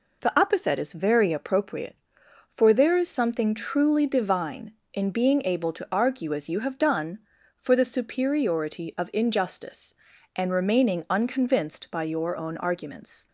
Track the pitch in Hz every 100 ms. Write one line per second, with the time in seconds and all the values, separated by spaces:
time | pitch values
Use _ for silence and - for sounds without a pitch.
0 | _ _ 240 - 370 381 180 139 147 165
1 | 196 233 196 151 - 185 175 147 - -
2 | _ _ _ - _ - 220 214 302 359
3 | 349 - 233 233 214 214 - 285 294 302
4 | 294 269 196 185 160 - - _ _ -
5 | 196 196 254 285 190 175 165 160 - 185
6 | 247 262 160 151 143 180 247 262 302 190
7 | 160 196 _ _ _ _ - 254 254 262
8 | 247 - 262 294 233 165 156 - 165 -
9 | 180 214 233 214 185 - - - - -
10 | _ - _ - 185 185 190 233 247 175
11 | - 196 240 269 247 240 156 - - 170
12 | 160 160 165 - 160 165 175 175 147 78
13 | - - -